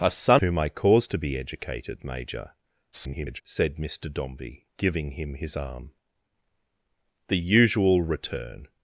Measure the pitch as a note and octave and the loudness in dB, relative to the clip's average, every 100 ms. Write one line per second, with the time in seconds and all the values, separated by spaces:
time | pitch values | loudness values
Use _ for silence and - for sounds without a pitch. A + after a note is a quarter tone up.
0 | F#2 - - B2+ F#2 E2+ D2+ - G2 A2+ | 2 2 4 6 6 2 -2 2 6 6
1 | - E2 D2+ C2 B1+ - - B1 - G#1+ | 4 -4 -2 -4 -6 -10 -8 -8 -8 -10
2 | C#2+ B1+ A#1+ A#1 G1+ _ _ _ _ - | -8 -8 -8 -10 -10 _ _ _ _ -8
3 | C2+ D2 C#2+ - - - D#2+ C#2+ D2+ - | -8 -6 -8 -10 -8 0 0 0 -6 -6
4 | D#2 D2 C2 C2 A#1+ B1+ _ - G2 E2 | -6 -6 -6 -8 -12 -12 _ -2 0 0
5 | D2 C#2 D2 C#2 E2 D2 C#2 B1 D2+ _ | -6 -8 -8 -8 -6 -6 -8 -10 -14 _
6 | _ _ _ _ _ _ _ _ _ _ | _ _ _ _ _ _ _ _ _ _
7 | _ _ _ F#2+ E2+ A2 A#2 A2 F#2+ F#2 | _ _ _ -2 4 6 6 4 4 4
8 | E2 D#2 - C2 A#1 G1+ - _ | 2 -4 -4 -8 -8 -14 -18 _